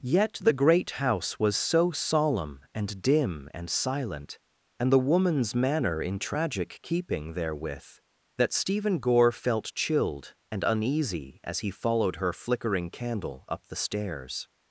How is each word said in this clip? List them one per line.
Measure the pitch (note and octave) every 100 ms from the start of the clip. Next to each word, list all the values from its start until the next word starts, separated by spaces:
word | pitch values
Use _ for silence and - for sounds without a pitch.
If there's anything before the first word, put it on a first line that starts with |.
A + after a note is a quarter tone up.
Yet | B2 E3+ G#3+ -
the | D3+
great | C3 C#3+ F3 - -
house | C3+ G2 - -
was | G#2
so | G2+ - E3 F3+
solemn | D#3 - D#3 D#3 A2 D2+ C#2 _
and | A2 G2+ G2
dim | B2+ D3+ A#2 D#2 C#2
and | - E2+
silent, | - - C#3 A#2+ D2+ C#2+ - _ _ _ _
and | B2+
the | C3+
woman's | C3 F3 F#3 D3+ A2+
manner | B2 C3 D#3 G#2+ D#2+
in | E2 G2
tragic | - D3 D#3+ G2+ F2+ -
keeping | - E3+ F3 E2+ D#2
therewith, | E2 E2 D2+ D#2 C#2+ - - _ _ _ -
that | B2
Stephen | - - G3+ G#3 F3
Gore | B2 A#2+ A#2+
felt | - B2 A2+ -
chilled | - - D#3 G2 C#2+ - _ _
and | G2+
uneasy | F2+ A2 A2 D3+ B2+ F2 C2+ D2+
as | - F2+
he | G#2
followed | - A#2 A#2 G2+
her | E2+ F#2
flickering | - - B2 A#2 F#2+ F2
candle | - A#2+ A2+ E2 C2 -
up | E2 _
the |
stairs. | - - G#2 G#2 D2 C2 - - _ _